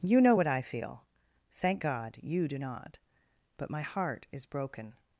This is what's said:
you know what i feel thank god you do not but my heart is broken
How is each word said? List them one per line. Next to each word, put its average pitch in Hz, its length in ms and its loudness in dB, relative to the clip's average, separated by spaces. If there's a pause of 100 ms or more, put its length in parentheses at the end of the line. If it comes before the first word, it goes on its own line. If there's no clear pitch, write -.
you 214 160 6
know 247 160 10
what 180 140 4
i 131 140 0
feel 117 420 -8 (480)
thank 185 300 0
god 120 420 -4
you 165 260 0
do 139 120 -4
not 135 400 -10 (580)
but 143 100 -6
my 151 140 -6
heart 151 500 -4
is 139 140 -12
broken 123 500 -8 (260)